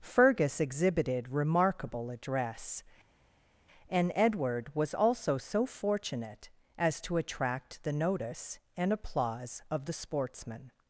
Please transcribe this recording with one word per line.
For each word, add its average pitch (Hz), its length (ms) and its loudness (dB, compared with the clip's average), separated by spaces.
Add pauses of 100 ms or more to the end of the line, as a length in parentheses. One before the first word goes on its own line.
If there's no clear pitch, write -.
Fergus 247 580 4
exhibited 135 680 2
remarkable 151 800 2
address, 123 760 -4 (1040)
and 175 260 2
Edward 151 640 2
was 151 180 0
also 208 440 2
so 208 280 0
fortunate 147 880 -4 (260)
as 165 240 2
to 170 180 -2
attract 131 680 -4
the 151 80 -2
notice 151 680 -2 (180)
and 185 160 0
applause 123 800 -2
of 139 160 -4
the 160 80 -6
sportsmen. 127 760 -6 (180)